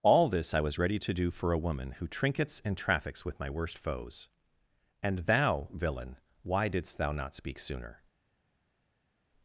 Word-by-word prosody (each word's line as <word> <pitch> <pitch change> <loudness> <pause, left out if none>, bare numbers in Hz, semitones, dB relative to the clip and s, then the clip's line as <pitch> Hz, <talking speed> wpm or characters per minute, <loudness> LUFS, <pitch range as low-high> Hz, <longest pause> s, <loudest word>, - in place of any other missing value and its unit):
All 170 -2 +9
this 85 -2 +2
I 80 - +5
was 75 0 -1
ready 90 +4 +3
to 100 - -1
do 90 -1 +1
for 85 0 -1
a 85 - +3
woman 70 -6 -3
who - - -7
trinkets 140 +2 +1
and 100 -2 0
traffics - - 0
with - - -7
my 70 -1 -5
worst 85 +2 -4
foes! 65 -7 -6 0.7
And 100 -2 0
thou, 85 - +4
villain, 65 -5 -4 0.2
why 100 +4 +1
didst 90 -4 -3
thou 75 - 0
not 70 -1 -5
speak - - -5
sooner?" 60 -1 -5
85 Hz, 170 wpm, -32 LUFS, 70-95 Hz, 0.7 s, All